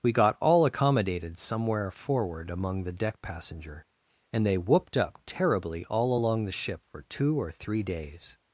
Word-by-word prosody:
We 120 - +5
got 105 -1 +5
all 165 +1 +7
accommodated 95 - +1
somewhere 110 -1 -1
forward 90 - -3
among 95 +2 -4
the 90 - -6
deck 110 +4 -4
passenger, 80 -1 -10 0.5
and 110 -2 +2
they 100 -2 +3
whooped 90 - +3
up - - 0
terribly 85 +1 0
all 120 +3 +1
along 115 -2 +1
the 95 - -5
ship - - -4
for - - -14
two 145 +2 0
or - - -3
three 110 +1 -4
days. 85 -4 -8
105 Hz, 170 wpm, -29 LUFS, 85-115 Hz, 0.5 s, all